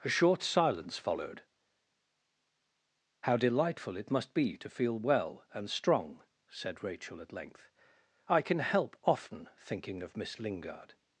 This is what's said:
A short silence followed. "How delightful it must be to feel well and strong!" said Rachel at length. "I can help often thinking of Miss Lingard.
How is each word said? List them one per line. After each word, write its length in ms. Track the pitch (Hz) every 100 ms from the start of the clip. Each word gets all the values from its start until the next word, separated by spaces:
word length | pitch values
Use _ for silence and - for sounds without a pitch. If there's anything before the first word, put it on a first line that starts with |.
A 60 | 139
short 320 | - 175 185
silence 560 | - 185 165 92 80 -
followed. 460 | - 80 76 - _ _ _ _ _ _ _ _ _ _ _ _ _ _ _ _ _ _
"How 140 | - 120
delightful 580 | 123 123 170 160 -
it 140 | 92 110
must 240 | 135 -
be 240 | 165 123 -
to 120 | -
feel 280 | - 123 113
well 480 | 120 135 80 - _
and 160 | 110 101
strong!" 540 | - - 139 78 - _ _ _
said 340 | - - 82
Rachel 380 | 101 87 - 82
at 100 | 85
length. 380 | 95 76 - - _ _ _ _ _ -
"I 140 | 170
can 180 | - 170
help 380 | 131 202 143 -
often 440 | - 147 - 143 - _
thinking 440 | - 98 - 95
of 160 | 90 110
Miss 220 | 95 -
Lingard. 560 | 113 92 80 73 - - _ _